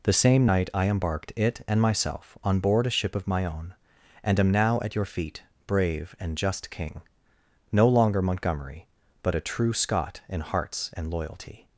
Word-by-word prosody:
The 100 - +3
same 125 +5 +7
night 95 -5 +3
I 95 0 +1
embarked 85 -6 -2
it 115 +1 0
and 105 +1 +2
myself 110 -2 0
on 95 -1 +1
board 105 +5 +3
a - - -1
ship 105 -3 0
of 100 - -6
my 95 -1 0
own, 85 +2 -8 0.5
and 100 -1 +2
am 95 -1 +5
now 110 +4 +4
at 105 -1 -5
your 105 -1 0
feet, 85 -4 -7 0.2
brave 90 -3 -1
and 80 -4 -6
just 95 +2 -3
king! - - -9 0.7
no 110 +3 +7
longer 110 -6 +4
Montgomery, 85 -5 -3 0.4
but - - 0
a - - -1
true 115 0 -1
Scot 110 - -1
in - - -5
hearts 80 - -3
and 80 - -7
loyalty." 80 -2 -8
95 Hz, 185 wpm, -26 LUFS, 85-110 Hz, 0.7 s, same